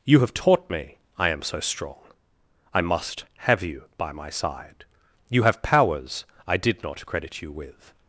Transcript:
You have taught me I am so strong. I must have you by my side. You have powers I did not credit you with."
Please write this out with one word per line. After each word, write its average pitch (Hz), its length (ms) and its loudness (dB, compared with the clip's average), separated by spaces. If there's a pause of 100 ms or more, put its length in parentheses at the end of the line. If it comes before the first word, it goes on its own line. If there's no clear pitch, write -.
You 139 180 8
have 123 140 2
taught - 360 2
me 76 280 -6 (200)
I 87 120 2
am 73 120 -2
so - 180 -6
strong. - 400 -8 (720)
I 92 80 4
must - 440 -2 (140)
have 110 220 2
you 73 220 -8 (140)
by 80 140 -6
my 73 180 -12
side. - 560 -8 (440)
You 120 140 2
have 110 220 2
powers 87 640 0 (220)
I 90 100 0
did 95 260 0
not - 240 -10
credit - 360 -8
you 78 100 -12
with." 71 440 -16 (140)